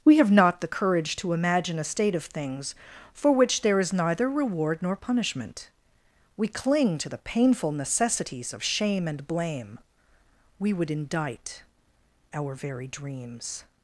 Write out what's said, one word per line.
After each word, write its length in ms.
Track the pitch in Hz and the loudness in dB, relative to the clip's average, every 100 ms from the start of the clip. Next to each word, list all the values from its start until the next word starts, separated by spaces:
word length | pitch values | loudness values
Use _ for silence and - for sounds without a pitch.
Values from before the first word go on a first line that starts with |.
We 120 | 302 302 | 10 8
have 140 | 226 | 8
not 300 | 202 180 175 | 8 6 2
the 60 | 165 | -8
courage 480 | - 196 175 156 - | -2 2 2 0 -6
to 160 | 180 | -2
imagine 460 | 170 175 180 170 160 | 0 0 0 -2 -6
a 40 | |
state 320 | 151 - 208 | -4 -2 0
of 100 | 175 | -2
things 500 | - 156 139 135 139 - - - - | -6 -8 -8 -8 -10 -14 -20 -20 -20
for 180 | - 294 | 0 2
which 300 | 262 247 - | 6 4 4
there 180 | 220 196 | 2 2
is 120 | 180 | 2
neither 380 | 185 165 170 254 | 0 0 0 0
reward 500 | 285 269 170 156 160 | 0 -2 -2 -2 -2
nor 140 | 180 | -4
punishment. 760 | 196 - 247 208 131 104 - - _ _ _ _ _ _ - | -4 -2 -2 -2 -6 -10 -12 -18 _ _ _ _ _ _ -6
We 100 | 220 | -6
cling 500 | - 262 302 247 151 | -2 0 2 2 0
to 100 | 135 | -6
the 100 | 131 | -10
painful 540 | - 233 254 247 156 | -4 2 4 4 0
necessities 840 | 147 139 - 233 - - 131 120 | -4 -4 0 0 0 -6 -8 -10
of 80 | 107 | -6
shame 460 | - - 208 196 165 | -4 -2 0 0 -2
and 180 | 143 139 | -6 -4
blame. 520 | 165 170 143 104 117 _ _ _ _ _ _ _ _ | -4 -4 -6 -10 -16 _ _ _ _ _ _ _ _
We 140 | 202 | -2
would 180 | 190 160 | 0 -2
indict 720 | 151 143 170 147 113 - - - _ _ _ _ _ _ | -2 -2 -2 -2 -6 -14 -16 -20 _ _ _ _ _ _
our 220 | 151 143 | -8 -6
very 340 | 135 147 127 135 | -6 -8 -8 -10
dreams. 760 | 139 143 131 120 117 - - - _ | -12 -10 -10 -12 -12 -12 -14 -16 _